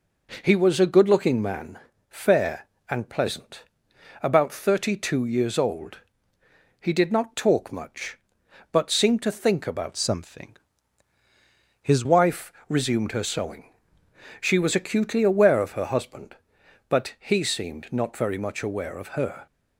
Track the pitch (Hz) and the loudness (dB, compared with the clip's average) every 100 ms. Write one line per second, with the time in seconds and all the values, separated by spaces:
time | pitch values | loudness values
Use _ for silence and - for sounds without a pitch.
0 | _ _ _ - - 196 185 156 185 185 | _ _ _ -4 2 4 4 4 4 6
1 | 196 196 170 120 101 82 80 - - _ | 6 4 4 0 -2 -6 -10 -18 -20 _
2 | _ - - 170 87 78 - _ - 127 | _ -4 4 4 2 -6 -16 _ -8 -6
3 | 110 - 120 - _ - _ _ _ _ | -4 -4 -2 -4 _ -20 _ _ _ _
4 | - - 139 151 143 - - 196 - 202 | -20 -8 2 2 2 -2 0 0 -2 -4
5 | - 139 120 120 117 131 123 82 78 - | -2 -2 0 0 0 0 -2 -4 -12 -18
6 | _ _ _ _ _ _ _ _ - 170 | _ _ _ _ _ _ _ _ -2 0
7 | 170 220 226 - 220 156 - 90 71 - | 0 0 -2 0 2 2 0 -14 -14 -14
8 | - - _ _ _ - _ 165 - - | -16 -16 _ _ _ -20 _ -2 0 0
9 | 214 233 214 - 233 175 - 87 85 - | 2 2 -2 0 0 0 -4 -6 -8 -6
10 | - 90 - - - - _ _ _ _ | -2 -4 -6 -20 -20 -20 _ _ _ _
11 | _ _ _ _ _ _ _ _ - 139 | _ _ _ _ _ _ _ _ 0 0
12 | 120 175 175 - - - _ 147 131 117 | 4 4 4 0 -14 -20 _ -4 0 -2
13 | 107 113 101 - 87 - - _ _ _ | -2 -4 -6 -6 -8 -10 -20 _ _ _
14 | _ _ - - - 185 165 180 - 214 | _ _ -20 -8 0 0 2 -2 -2 -2
15 | 214 226 208 196 208 123 95 - 92 123 | 0 2 2 6 6 6 0 -4 -2 -2
16 | - - - - _ _ _ _ _ 135 | -4 -16 -18 -20 _ _ _ _ _ -2
17 | - - - 202 147 - 87 76 - 123 | -2 -18 -2 0 0 -6 -8 -12 -6 -4
18 | 113 - 110 95 101 - 107 101 82 87 | -4 -2 -4 -2 -6 -6 -6 -6 -8 -10
19 | 98 - 120 - - _ _ | -10 -6 -6 -6 -20 _ _